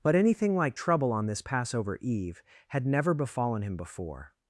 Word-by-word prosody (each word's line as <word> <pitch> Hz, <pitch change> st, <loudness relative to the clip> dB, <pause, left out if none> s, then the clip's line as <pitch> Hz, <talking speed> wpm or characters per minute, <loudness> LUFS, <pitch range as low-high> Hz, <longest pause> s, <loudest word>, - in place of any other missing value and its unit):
But 155 Hz, +2 st, +5 dB
anything 210 Hz, 0 st, +5 dB
like 155 Hz, -9 st, +1 dB
trouble 155 Hz, -8 st, +2 dB
on 105 Hz, -1 st, -1 dB
this 105 Hz, -1 st, -3 dB
Passover 120 Hz, -6 st, -2 dB
Eve 100 Hz, -9 st, -4 dB, 0.2 s
had 140 Hz, -2 st, -2 dB
never 145 Hz, +6 st, +3 dB
befallen 120 Hz, -6 st, -1 dB
him 100 Hz, -2 st, -5 dB
before. 80 Hz, -4 st, -11 dB
125 Hz, 175 wpm, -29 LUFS, 100-155 Hz, 0.2 s, But